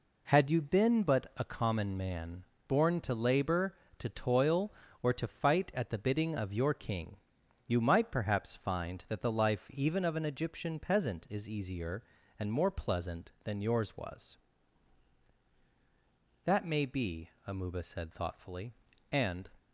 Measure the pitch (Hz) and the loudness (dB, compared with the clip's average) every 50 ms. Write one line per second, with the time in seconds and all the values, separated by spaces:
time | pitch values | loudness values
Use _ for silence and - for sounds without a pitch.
0 | _ _ _ _ _ - - 147 143 139 160 165 151 143 - 190 214 233 240 226 | _ _ _ _ _ 6 6 6 8 8 2 2 2 4 4 4 6 6 4 4
1 | 202 151 135 131 - - - - 120 - - - 117 113 110 110 104 101 95 95 | 4 4 4 2 2 -2 -6 -6 -6 -6 -2 0 2 2 2 2 0 0 0 -2
2 | 92 92 90 85 82 85 87 92 92 _ _ _ _ - 135 139 156 170 175 170 | -2 -2 -2 -4 -6 -6 -10 -12 -14 _ _ _ _ 0 2 4 4 4 2 0
3 | - - 123 110 113 123 131 139 143 147 165 175 190 190 - _ _ _ - _ | -2 -2 -2 0 2 2 2 2 2 2 0 0 0 -2 -6 _ _ _ -16 _
4 | - 117 - - - 123 123 127 135 151 165 180 202 214 - - - - - _ | -8 -8 -8 -4 -2 2 2 4 4 4 2 2 0 -4 -10 -18 -20 -20 -16 _
5 | - 123 123 - - - - - - 143 156 180 196 - - 131 120 - - 101 | 0 0 0 0 -4 -6 -6 0 2 2 2 2 0 -2 -4 -6 -4 -4 -4 -2
6 | - 131 135 151 160 165 160 135 110 98 101 107 131 147 143 - - - 104 87 | 0 0 2 2 0 0 -2 -4 -4 -4 -2 0 0 0 0 -2 -4 -4 -4 -4
7 | 80 82 - - _ _ _ _ _ _ _ _ _ - 117 120 113 127 165 220 | -6 -8 -14 -20 _ _ _ _ _ _ _ _ _ 0 2 2 4 6 4 4
8 | 226 - - 131 104 104 104 95 - - - - - 101 92 90 85 85 92 90 | 4 2 -2 -2 2 2 2 0 0 -6 -14 -8 -4 -2 -2 -2 -2 -4 -6 -10
9 | - - 110 101 - 120 110 113 110 110 107 98 - - - 139 135 156 165 190 | -6 -6 -6 -2 -2 -2 2 2 2 2 2 0 -4 -12 -6 -2 -2 0 0 0
10 | 180 170 151 160 156 151 139 - 160 165 - - - 165 160 156 - - 185 214 | -2 -2 -2 -2 -4 -4 -4 -4 -6 -6 -6 -6 -6 -6 -6 -6 -2 0 0 0
11 | 180 120 90 80 - - 104 104 104 107 110 104 95 90 92 85 85 82 90 113 | 2 0 -4 -4 -8 -8 -8 -8 -6 -6 -6 -6 -4 -4 -4 -4 -4 -4 -6 -6
12 | - _ - _ _ _ _ - 107 104 110 135 175 196 - - - - 95 87 | -10 _ -20 _ _ _ _ -6 -4 -2 0 0 0 0 -2 -4 -2 -2 -2 -2
13 | 87 90 85 85 85 - _ _ _ 110 104 101 101 110 117 117 107 - - - | -2 -4 -8 -8 -10 -14 _ _ _ -6 -4 -2 0 0 0 0 0 -4 -6 -10
14 | - - - - - - - _ _ _ _ _ _ _ _ _ _ _ _ _ | -10 -10 -10 -12 -14 -14 -16 _ _ _ _ _ _ _ _ _ _ _ _ _
15 | _ _ _ _ _ _ _ _ _ _ _ _ _ _ _ _ _ _ _ _ | _ _ _ _ _ _ _ _ _ _ _ _ _ _ _ _ _ _ _ _
16 | _ _ _ _ _ _ _ _ _ 170 190 202 185 170 156 151 143 127 - 135 | _ _ _ _ _ _ _ _ _ 2 2 2 2 0 0 0 0 0 -2 -2
17 | 123 95 82 82 82 - _ _ _ - 98 95 92 90 85 90 85 - - - | -2 -2 -2 -6 -10 -12 _ _ _ -8 -6 -4 -4 -4 -4 -4 -6 -6 -8 -8
18 | 85 80 - - 87 82 - - - - 90 90 101 123 110 _ _ _ _ _ | -8 -8 -6 -6 -6 -6 -6 -8 -16 -12 -10 -10 -10 -10 -14 _ _ _ _ _
19 | _ _ - 143 123 95 87 90 95 - - - _ _ | _ _ -2 0 0 0 -2 -4 -8 -12 -18 -20 _ _